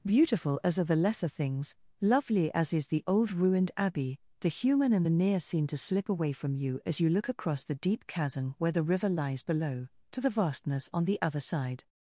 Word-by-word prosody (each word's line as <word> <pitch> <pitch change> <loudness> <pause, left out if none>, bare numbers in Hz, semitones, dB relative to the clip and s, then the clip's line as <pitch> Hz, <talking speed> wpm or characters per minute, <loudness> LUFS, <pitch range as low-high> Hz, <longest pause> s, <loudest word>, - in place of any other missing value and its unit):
Beautiful 205 - +3
as 180 0 +2
are - - +3
the 165 -1 +1
lesser 185 +2 +2
things, 140 -1 -2 0.3
lovely 210 - +2
as 165 -1 +2
is 155 -4 +1
the 155 -1 -1
old 210 +4 +2
ruined 185 0 +2
Abbey, 145 -9 -2 0.2
the 175 - 0
human 260 - +2
and 185 -5 +3
the 165 - +1
near 185 +3 +3
seem 155 -1 +1
to 150 - -4
slip 190 - +2
away 165 -7 0
from 140 0 -4
you 135 -1 -3
as 165 +1 +2
you 165 - +4
look 195 +8 +1
across 160 - -3
the 150 - -4
deep 185 +10 -2
chasm 135 -5 -3
where 165 0 +1
the 165 -1 0
river 185 +5 +1
lies 140 -7 -2
below, 145 -6 -3 0.2
to 255 - -4
the 270 - +1
vastness 145 - -1
on 170 -1 0
the 200 +3 -1
other 150 -3 -1
side. 130 -4 -1
165 Hz, 215 wpm, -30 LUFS, 145-195 Hz, 0.3 s, you